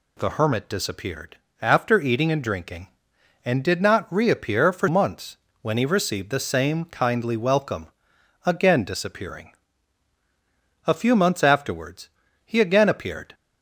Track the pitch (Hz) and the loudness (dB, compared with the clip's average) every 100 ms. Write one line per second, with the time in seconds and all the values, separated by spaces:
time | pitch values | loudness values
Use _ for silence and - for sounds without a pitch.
0 | _ - 98 - 151 110 - 98 - - | _ -8 -6 0 0 0 -4 -8 -8 -8
1 | 98 78 - - _ _ 110 156 - 214 | -10 -10 -16 -20 _ _ 2 2 4 2
2 | 143 120 160 160 117 95 - 87 92 _ | 2 0 2 0 -2 -4 -6 -14 -16 _
3 | _ _ _ _ 123 131 135 175 208 220 | _ _ _ _ -2 0 0 2 2 2
4 | - 175 226 139 - 104 165 185 190 175 | 0 -2 0 0 0 2 2 2 0 2
5 | 147 85 - - _ _ 113 110 135 202 | 0 -4 -16 -20 _ _ -4 -2 0 0
6 | - 101 98 135 - 131 139 165 165 - | -2 -6 -6 -6 -2 0 0 -2 -8 -2
7 | 123 120 117 113 120 139 - 85 80 _ | -2 -2 -4 -4 0 0 0 -10 -10 _
8 | _ _ _ _ - 175 185 160 92 95 | _ _ _ _ -4 2 4 4 0 -6
9 | 98 - 90 78 - _ _ _ _ _ | -10 -10 -14 -14 -18 _ _ _ _ _
10 | _ _ _ _ _ _ _ _ - 156 | _ _ _ _ _ _ _ _ -4 0
11 | 233 233 180 175 143 143 - 82 80 92 | 2 4 4 4 2 2 0 -10 -12 -18
12 | - _ _ _ _ 226 190 196 208 - | -20 _ _ _ _ 0 2 4 4 0
13 | 98 78 - - _ _ | -6 -10 -14 -20 _ _